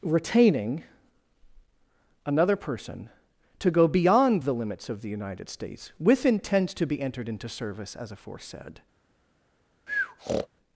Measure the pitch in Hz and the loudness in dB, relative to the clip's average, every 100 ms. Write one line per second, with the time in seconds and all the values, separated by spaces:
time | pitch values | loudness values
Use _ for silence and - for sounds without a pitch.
0 | 180 247 247 233 240 135 107 151 - _ | 0 0 2 6 6 6 -2 -6 -8 _
1 | _ _ _ _ - - _ _ _ _ | _ _ _ _ -20 -20 _ _ _ _
2 | _ _ - 143 180 196 - 117 - 95 | _ _ -2 0 2 0 -4 -8 -8 -14
3 | 117 _ _ _ _ _ 190 170 165 185 | -16 _ _ _ _ _ 2 4 4 4
4 | 175 226 269 202 139 120 107 95 - 104 | 4 6 4 2 0 -2 -4 -6 -8 -8
5 | 110 104 98 92 92 - 98 - - - | -6 -6 -8 -10 -12 -12 -12 -12 -18 0
6 | 170 262 269 214 - 196 185 - 147 143 | 4 6 4 2 2 0 0 -2 -2 -2
7 | 135 123 113 107 117 - 110 101 98 - | -4 -6 -6 -8 -8 -8 -8 -8 -12 -12
8 | 110 104 - 95 - - - - _ _ | -12 -12 -14 -16 -14 -16 -16 -18 _ _
9 | _ _ _ _ _ _ _ _ - - | _ _ _ _ _ _ _ _ -8 -6
10 | - - - - - _ _ | -6 -8 -6 -4 -6 _ _